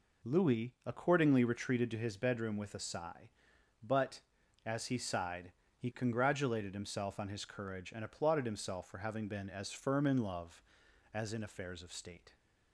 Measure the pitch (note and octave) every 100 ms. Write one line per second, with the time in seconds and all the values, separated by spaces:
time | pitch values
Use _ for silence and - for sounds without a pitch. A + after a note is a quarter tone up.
0 | _ _ A2 D#3+ F3+ A2+ A#2+ _ - -
1 | - E3+ D#3 C3 A#2+ A#2+ - B2 A#2 A2
2 | A#2 G2 B2+ A#2 A2+ G#2 G#2 G2 - G2
3 | E2+ - F2+ _ _ _ _ _ A2 C3+
4 | C3+ - _ _ _ _ A2 A#2 - B2
5 | - A2 F2+ F2 F2+ _ _ _ B2+ -
6 | B2 A#2 C3+ C#3+ C#3 A2+ G2 G2+ G2 -
7 | G2 - G2+ G#2 - - G2 F#2 F#2 A2+
8 | A2 - D3+ D#3+ A#2+ G2+ - F#2 - G2+
9 | A2 G#2+ G#2 G2+ G2 F#2+ G2+ - - C#3
10 | C#3+ C3 G#2 F2 E2+ - _ _ _ _
11 | _ G#2+ A2 A2 G#2 - F2+ F2+ F2+ -
12 | F2+ E2+ - _ _ _ _